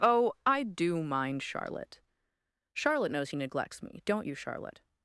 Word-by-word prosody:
"Oh, 235 +2 +7
I 275 +2 +6
do 175 -6 0
mind 135 -2 0
Charlotte. - - -6 0.7
Charlotte 295 0 +3
knows 140 -1 -1
he 145 - -5
neglects 135 +9 -3
me, 245 -3 -13
don't 210 +1 +1
you, 140 - -4
Charlotte?" - - -8
175 Hz, 155 wpm, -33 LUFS, -, 0.7 s, Oh